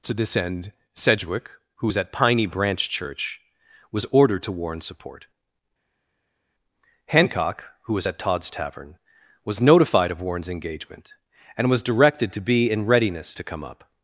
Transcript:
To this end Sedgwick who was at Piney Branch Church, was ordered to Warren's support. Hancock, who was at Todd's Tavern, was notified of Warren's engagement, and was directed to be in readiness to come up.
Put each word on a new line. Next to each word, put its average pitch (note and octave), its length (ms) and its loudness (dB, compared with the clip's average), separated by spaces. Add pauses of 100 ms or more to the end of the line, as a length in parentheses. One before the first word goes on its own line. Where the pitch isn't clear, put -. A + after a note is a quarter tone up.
To A#2 120 -6
this G#2+ 200 -2
end F2+ 360 -4 (240)
Sedgwick G#2 560 0 (240)
who - 120 -4
was G2+ 120 0
at F#2+ 160 -4
Piney A#2+ 320 2
Branch F#2+ 440 -2
Church, - 520 -10 (520)
was G#2+ 180 -2
ordered C3 320 4
to - 80 -8
Warren's E2 340 -6
support. - 420 -12 (1800)
Hancock, F#2+ 560 0 (200)
who A2+ 100 -6
was G2 140 0
at F#2 100 -4
Todd's F2+ 320 -2
Tavern, C#2+ 480 -10 (480)
was G#2 160 -4
notified B2 500 6
of F2 120 -8
Warren's F2+ 260 -6
engagement, D#2+ 640 -10 (420)
and B2 140 -2
was B2+ 140 2
directed B2 500 4
to G#2 80 -6
be A#2+ 300 2
in G#2+ 160 -2
readiness G#2+ 480 2
to E2+ 100 -10
come D#2+ 180 -8
up. C2 280 -16 (160)